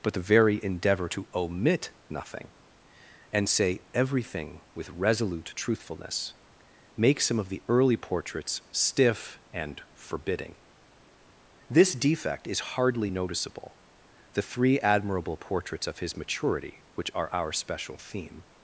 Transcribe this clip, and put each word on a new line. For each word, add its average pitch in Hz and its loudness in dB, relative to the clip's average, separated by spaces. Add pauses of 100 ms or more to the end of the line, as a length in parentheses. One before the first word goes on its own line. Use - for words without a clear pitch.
But 107 0
the 98 -2
very 107 6
endeavor 92 2
to 95 -6
omit 90 0 (180)
nothing - -10 (800)
and 104 0
say 95 2 (100)
everything 110 -2 (100)
with 80 -8
resolute 92 0
truthfulness - -6 (600)
makes 131 4
some 117 0
of 95 -4
the 95 -6
early 123 4
portraits - -6
stiff - 2 (140)
and 76 -8 (100)
forbidding. - -6 (1120)
This 170 6
defect 135 -2
is - -6
hardly 120 2
noticeable 92 -4 (560)
the 101 2
three 127 2
admirable 98 2
portraits - -4
of 80 -8
his 85 -6
maturity, 76 -4 (120)
which - -4
are 85 -2
our 80 -2
special - -8
theme. - -12 (200)